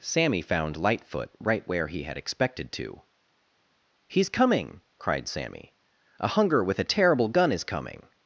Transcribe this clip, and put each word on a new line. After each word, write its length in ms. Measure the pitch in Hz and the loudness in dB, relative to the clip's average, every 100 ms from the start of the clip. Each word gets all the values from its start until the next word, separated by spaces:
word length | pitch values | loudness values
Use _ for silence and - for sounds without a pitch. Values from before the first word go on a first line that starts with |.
Sammy 380 | - 165 165 95 | -2 0 2 0
found 340 | 78 87 78 | 0 0 0
Lightfoot 540 | 76 98 113 - 71 58 _ | 0 0 0 -4 -8 -8 _
right 260 | 107 110 - | -2 -2 -2
where 200 | 87 78 | -4 -2
he 160 | 80 | -6
had 140 | 73 - | -8 -8
expected 540 | - - 131 - 69 | -10 -2 -2 -2 -10
to. 300 | - 57 50 _ _ _ _ _ _ _ _ _ _ _ | -8 -10 -12 _ _ _ _ _ _ _ _ _ _ _
"He's 220 | 185 190 | 0 0
coming!" 520 | - 254 170 73 - _ _ | 2 4 4 -2 -14 _ _
cried 300 | - 71 64 | -2 -2 -4
Sammy. 460 | 76 60 50 50 _ _ _ _ _ | -8 -10 -12 -20 _ _ _ _ _
"A 80 | 113 | 0
hunger 360 | 208 202 143 | 2 4 2
with 160 | 95 98 | 2 0
a 60 | |
terrible 460 | - - 180 139 113 | 0 2 4 4 2
gun 220 | 175 175 | 4 2
is 120 | 90 | 0
coming!" 400 | - 82 60 50 - _ | -2 -6 -6 -14 -20 _